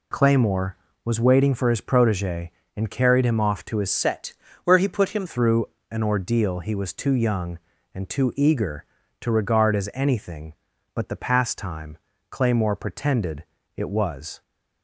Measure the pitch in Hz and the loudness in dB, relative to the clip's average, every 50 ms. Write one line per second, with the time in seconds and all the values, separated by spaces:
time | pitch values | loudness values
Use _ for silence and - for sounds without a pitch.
0 | _ _ - - 143 139 139 135 120 104 95 92 92 92 - _ _ _ _ _ | _ _ 0 2 4 4 6 4 4 2 2 0 -2 -2 -6 _ _ _ _ _
1 | _ 117 117 110 117 127 131 135 135 139 131 - 131 120 120 104 _ - 131 123 | _ -4 -2 2 4 6 6 6 4 2 0 2 0 0 0 0 _ 0 2 4
2 | 123 117 104 92 98 92 85 85 85 82 _ _ _ _ _ 104 110 104 - - | 4 4 2 0 -2 -4 -4 -4 -8 -10 _ _ _ _ _ -6 -6 -6 -2 0
3 | 127 127 127 127 123 120 113 113 107 104 104 - - - 117 107 101 95 - - | 2 2 4 4 2 2 0 2 0 0 -2 -4 -6 -6 -4 -2 -2 -2 -4 -2
4 | - 151 110 - - - - _ _ - - _ _ - 180 175 185 196 185 - | -2 -4 -4 -4 -12 -16 -16 _ _ -20 -20 _ _ 4 4 4 4 0 0 0
5 | 196 185 - 208 190 170 - 127 120 117 113 117 110 _ _ _ _ _ 113 110 | 0 0 0 -6 -6 -4 -2 0 2 2 2 2 0 _ _ _ _ _ -4 -2
6 | 110 107 104 101 92 98 117 117 107 95 90 90 85 107 107 98 98 90 - - | 0 0 0 -2 -2 0 0 2 2 0 -2 -4 -4 -4 -4 -4 -4 -6 -8 -4
7 | - 139 135 123 113 110 104 92 87 87 85 82 _ _ _ _ _ _ _ 95 | -2 0 0 2 2 0 0 -2 -4 -6 -8 -10 _ _ _ _ _ _ _ -8
8 | 95 - - - 131 123 - - 143 151 156 120 104 80 73 73 - _ _ _ | -8 -6 -2 -2 -2 0 0 2 2 2 2 2 -2 -4 -4 -10 -14 _ _ _
9 | _ _ _ _ - 120 113 110 104 95 117 110 110 107 104 104 95 98 - 131 | _ _ _ _ -4 0 0 0 2 2 4 4 4 4 2 0 -2 -4 -4 -2
10 | 139 143 127 107 - - 82 76 76 80 - _ _ _ _ _ _ _ _ 120 | 0 0 0 0 -2 -8 -10 -10 -10 -12 -14 _ _ _ _ _ _ _ _ -6
11 | 107 _ 113 - - - 127 127 123 - - - - 92 82 78 78 76 76 - | -6 _ -8 -10 -2 0 0 0 0 -2 -6 -8 -8 -8 -8 -8 -10 -12 -14 -16
12 | _ _ _ _ _ _ - - 131 123 123 117 110 107 101 - - 101 - - | _ _ _ _ _ _ -4 -2 0 2 2 2 2 0 -2 -2 -4 -8 -8 -4
13 | - 147 139 120 95 85 78 73 - _ _ _ _ _ _ - 85 76 98 107 | -2 -2 0 0 -2 -4 -6 -8 -12 _ _ _ _ _ _ -8 -6 -2 0 -2
14 | 104 85 73 67 78 - - - _ _ _ _ _ _ _ _ | -2 -2 -4 -8 -12 -14 -16 -16 _ _ _ _ _ _ _ _